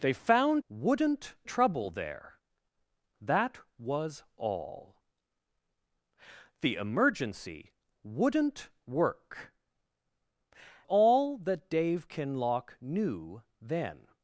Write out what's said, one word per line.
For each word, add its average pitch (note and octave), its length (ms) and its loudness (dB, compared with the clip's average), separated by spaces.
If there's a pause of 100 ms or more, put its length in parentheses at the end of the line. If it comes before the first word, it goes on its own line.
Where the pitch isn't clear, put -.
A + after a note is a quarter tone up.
They C3+ 120 2
found C4+ 560 4
wouldn't C#4 720 0
trouble D#3+ 480 0
there, D#2+ 480 -8 (840)
that F#3 380 0 (220)
was C#3+ 420 -6 (140)
all. F#2+ 680 -6 (1600)
The A#2+ 160 0
emergency G#2 960 -4 (320)
wouldn't B3 680 0 (160)
work; - 680 -4 (1300)
all B3 580 6
that F3+ 320 -4
Dave E3 360 0
Kinlock B2+ 720 -2
knew A#2 600 -4 (180)
then. A2+ 500 -6 (160)